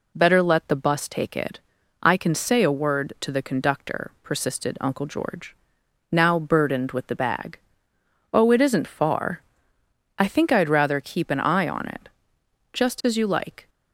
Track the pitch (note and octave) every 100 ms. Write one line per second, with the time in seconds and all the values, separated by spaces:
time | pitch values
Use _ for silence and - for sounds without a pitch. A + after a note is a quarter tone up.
0 | _ - E3+ F#3 F3 E3 - C#3+ D3 C#3+
1 | - - - - - - _ _ _ _
2 | E3 F#3 F3+ D#3 - B3 E3+ C#3 D3 C#3
3 | C#3+ - - C3+ - C3 C#3+ C#3 - -
4 | - _ - D3 C3+ - - - C3+ -
5 | D3 - - F3 - _ _ _ _ _
6 | _ E3 E3+ E3+ D3+ D#3+ D3 C3 C3 B2+
7 | - A#2+ B2 D#2 - - _ _ _ _
8 | _ _ _ A3 A3+ A#3+ C#4+ G#3 C3 -
9 | D#3 - - F3 _ _ _ _ _ _
10 | _ - G3 - E4 A#3 D#3 D3+ C#3+ C#3+
11 | - F3 D#3+ C#3 - F3+ D#3+ C#2+ - G1+
12 | - _ _ _ _ _ _ - B3 -
13 | B3 A3 G#3+ E3+ - - _ _ _